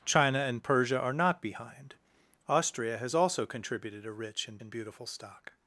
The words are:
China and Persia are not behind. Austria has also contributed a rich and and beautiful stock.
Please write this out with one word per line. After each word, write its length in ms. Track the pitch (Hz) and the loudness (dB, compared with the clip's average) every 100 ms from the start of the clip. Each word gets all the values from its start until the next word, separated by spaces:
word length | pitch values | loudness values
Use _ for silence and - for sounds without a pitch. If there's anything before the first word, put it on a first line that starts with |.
China 340 | - 160 139 135 | 4 6 6 4
and 240 | 139 120 | 0 -4
Persia 360 | - 131 123 131 | 2 4 4 0
are 140 | 127 | 0
not 280 | 143 180 170 | 2 2 2
behind. 540 | 110 98 117 - 139 - _ _ _ _ - | -6 -8 -14 -16 -20 -20 _ _ _ _ 2
Austria 500 | 147 165 - 113 110 | 2 2 -2 -4 -2
has 180 | 123 | 0
also 300 | 160 180 - | 4 4 2
contributed 600 | 110 120 - 113 110 104 | -4 -4 -6 -6 -6 -10
a 60 | 107 | -12
rich 360 | 107 110 107 - | -10 -6 -6 -8
and 100 | 107 | -12
and 100 | 110 | -10
beautiful 360 | 113 107 - 117 | -10 -10 -12 -14
stock. 460 | - 101 95 - _ | -12 -14 -16 -20 _